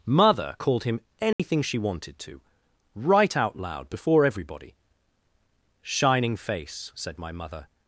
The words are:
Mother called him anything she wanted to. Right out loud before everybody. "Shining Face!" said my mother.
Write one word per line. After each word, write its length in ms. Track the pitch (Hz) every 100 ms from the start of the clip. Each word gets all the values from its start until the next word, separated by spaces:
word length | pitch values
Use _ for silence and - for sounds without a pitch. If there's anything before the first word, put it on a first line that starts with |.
Mother 500 | - 147 214 135 73 -
called 260 | - 120
him 160 | 123 113 _ _
anything 420 | 220 214 180 156
she 160 | 135 123
wanted 400 | 104 87 - 71
to. 220 | - 67 _ _ _ _ _
Right 400 | 101 139 202 214
out 220 | 143 110 95
loud 320 | 90 73 67
before 360 | - - 160
everybody. 520 | 143 104 78 76 - _ _ _ _ _ _ _ _ _ _ _
"Shining 540 | - - 139 127 117 110
Face!" 560 | - 95 73 - -
said 240 | - - 78
my 140 | 82
mother. 340 | 85 82 80 73 _